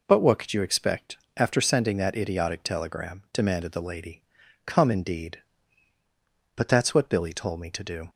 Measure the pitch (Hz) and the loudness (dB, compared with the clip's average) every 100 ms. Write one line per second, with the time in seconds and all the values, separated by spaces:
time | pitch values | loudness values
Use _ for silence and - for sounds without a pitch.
0 | - 202 143 110 - 104 95 - 98 85 | 6 6 6 4 0 -4 -2 0 -2 -4
1 | _ - _ - 117 131 - 131 110 98 | _ -20 _ 0 2 2 2 2 0 0
2 | 95 110 98 92 82 85 - 87 82 82 | -2 -2 -2 0 -2 -4 -4 -4 -4 -8
3 | 85 92 _ - 101 90 82 85 87 85 | -10 -12 _ -2 0 0 -4 -6 -6 -8
4 | 85 80 _ _ - _ - - 143 98 | -10 -16 _ _ -20 _ 0 4 4 2
5 | 90 85 82 - _ _ _ _ _ _ | -2 -6 -8 -14 _ _ _ _ _ _
6 | _ _ _ _ _ - 120 123 - 156 | _ _ _ _ _ -6 2 2 4 0
7 | - 92 85 - 98 82 85 - 98 85 | 2 -2 -2 -6 -6 -6 -8 -12 -10 -10
8 | 82 | -10